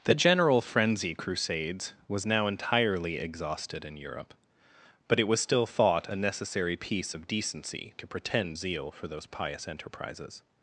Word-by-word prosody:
The - - +7
general 170 -5 +7
frenzy 110 -8 +2
crusades 90 0 -3
was 100 0 -3
now 110 -1 +3
entirely 100 -5 +1
exhausted 80 -1 -6
in 75 0 -12
Europe; 70 -1 -11 0.7
but 115 - +4
it 110 - +5
was 115 +1 +4
still 120 -3 +3
thought 115 - +3
a 100 - -5
necessary 95 -3 -1
piece 95 -7 -4
of 80 +1 -12
decency 105 -8 -4
to - - -11
pretend 80 -2 -2
zeal 90 +2 -4
for - - -11
those - - -10
pious - - -6
enterprises. - - -11
100 Hz, 150 wpm, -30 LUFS, 85-110 Hz, 0.7 s, The